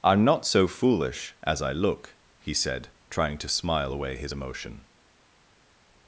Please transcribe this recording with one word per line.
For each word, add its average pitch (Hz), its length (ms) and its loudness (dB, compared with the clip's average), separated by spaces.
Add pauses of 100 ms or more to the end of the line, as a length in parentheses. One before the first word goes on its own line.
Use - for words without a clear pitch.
"I'm 101 220 6
not 151 220 2
so 95 200 6
foolish 85 760 0
as 73 180 0
I 67 120 -2
look," 92 420 -2 (240)
he - 160 -6
said, 64 320 -4 (240)
trying 76 260 -2
to 73 100 -8
smile 73 460 -2
away 69 240 -4
his 69 180 -8
emotion. 65 520 -10 (1300)